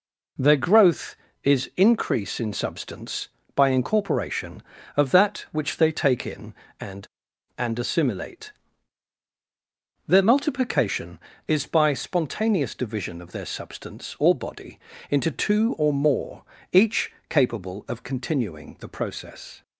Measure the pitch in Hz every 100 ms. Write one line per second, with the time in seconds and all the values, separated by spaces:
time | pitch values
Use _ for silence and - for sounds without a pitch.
0 | _ _ _ - 135 147 156 220 190 151
1 | - - _ _ 143 135 - - 208 226
2 | - 127 101 - 110 104 - 82 - -
3 | 117 - - _ _ - 135 131 127 214
4 | 208 131 80 - 87 78 - - - -
5 | 139 180 202 - - 156 147 - 160 156
6 | 147 127 107 98 107 - - _ 107 98
7 | - _ _ _ _ - 120 113 120 -
8 | 143 95 76 - - _ _ _ _ _
9 | _ _ _ _ _ _ _ _ _ _
10 | - 185 190 277 - - 247 - 104 -
11 | 87 85 - - - 151 - 165 151 135
12 | - 180 151 - 226 196 127 - 113 110
13 | 95 85 87 104 90 - - - - 101
14 | - - 156 147 117 - - - - -
15 | - 143 156 - - 208 226 - 151 139
16 | 147 110 76 - _ - - 185 220 -
17 | - _ _ 151 131 110 92 98 - 123
18 | - 131 - 147 104 76 76 82 - -
19 | 110 - 87 - - - _